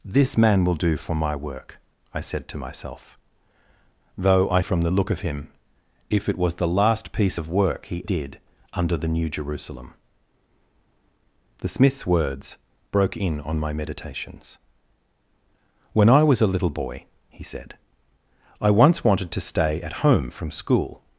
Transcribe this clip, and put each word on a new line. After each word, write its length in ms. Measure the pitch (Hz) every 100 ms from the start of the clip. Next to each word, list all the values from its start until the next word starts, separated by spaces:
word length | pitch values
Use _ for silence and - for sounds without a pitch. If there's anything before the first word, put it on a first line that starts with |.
"This 340 | 95 117 135 -
man 280 | 110 98
will 100 | 90
do 220 | 82 87 78
for 180 | -
my 200 | 80 76
work," 440 | 73 73 65 - - _ _ _
I 80 | 78
said 260 | - 76 -
to 80 | 76
myself; 640 | 65 - 67 62 - _ _ _ _ _ _ _ _ _ _ -
"though 320 | 92 95 95
I 120 | 90
from 220 | 87 87
the 100 | 82
look 180 | 92 92
of 120 | 85
him 300 | 85 73 73 _ _ _ _ _ _
if 200 | 104 -
it 100 | 95
was 160 | 90
the 140 | - 85
last 440 | 92 107 110 -
piece 280 | - 98 85
of 120 | 78
work 360 | 90 95 -
he 200 | - 85
did 380 | - 87 69 - _ _ _
under 240 | 90 85 80
the 100 | 80
New 220 | 82 82
Jerusalem." 640 | 78 73 76 - 67 62 - _ _ _ _ _ _ _ _ _ _ _ _ _ _ _ _
The 100 | 95
smith's 360 | - 135 - -
words 520 | 87 71 67 - - _ _ _
broke 260 | 101 98 -
in 240 | 95 76
on 180 | 71 80
my 140 | 78
meditations. 840 | 78 76 - 71 67 - - - - _ _ _ _ _ _ _ _ _ _ _ _ _
"When 160 | 110 104
I 140 | 139
was 180 | 156 123
a 60 | 101
little 240 | 92 87
boy," 340 | 73 65 64 _ _ _
he 160 | -
said, 340 | - 65 - - _ _ _ _ _ _ _ _
"I 120 | 107
once 320 | 104 143 175
wanted 260 | 117 95 87
to 100 | -
stay 380 | - - 78 78
at 200 | 78 - 151
home 260 | 104 64
from 180 | - 80
school. 540 | - - 117 69 - _